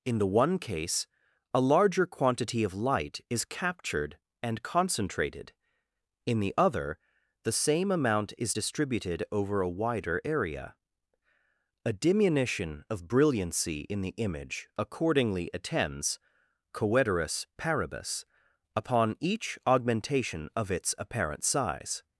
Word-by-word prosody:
In 120 Hz, -3 st, 0 dB
the 100 Hz, -2 st, +3 dB
one 115 Hz, -, +4 dB
case, 80 Hz, -, -1 dB, 0.5 s
a 125 Hz, -, +5 dB
larger 180 Hz, +7 st, +6 dB
quantity 125 Hz, -5 st, +1 dB
of 105 Hz, -4 st, -1 dB
light 100 Hz, -, -1 dB
is 120 Hz, -3 st, 0 dB
captured 175 Hz, -, -3 dB, 0.2 s
and 115 Hz, -2 st, -4 dB
concentrated; 170 Hz, -, -1 dB, 0.7 s
in 120 Hz, -2 st, +1 dB
the 100 Hz, -2 st, -2 dB
other, -, -, +3 dB, 0.5 s
the 115 Hz, -, 0 dB
same 160 Hz, -, +3 dB
amount 105 Hz, -, +2 dB
is 115 Hz, -5 st, -1 dB
distributed 110 Hz, -, -2 dB
over 100 Hz, -1 st, 0 dB
a 90 Hz, -1 st, -2 dB
wider 110 Hz, 0 st, -1 dB
area. -, -, -3 dB, 1.1 s
A 115 Hz, -, +1 dB
diminution 130 Hz, -, +2 dB
of 95 Hz, -6 st, -7 dB
brilliancy 95 Hz, -, +3 dB
in 100 Hz, -1 st, -4 dB
the 90 Hz, -1 st, -4 dB
image 80 Hz, -, -5 dB
accordingly 125 Hz, -, +1 dB
attends, 70 Hz, +1 st, -1 dB, 0.6 s
coeteris 120 Hz, +5 st, +2 dB
paribus, -, -, -2 dB, 0.5 s
upon 115 Hz, -3 st, +2 dB
each 195 Hz, +8 st, -2 dB
augmentation 120 Hz, -, +1 dB
of -, -, -2 dB
its -, -, +1 dB
apparent -, -, -4 dB
size. -, -, 0 dB
115 Hz, 115 wpm, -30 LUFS, 95-135 Hz, 1.1 s, larger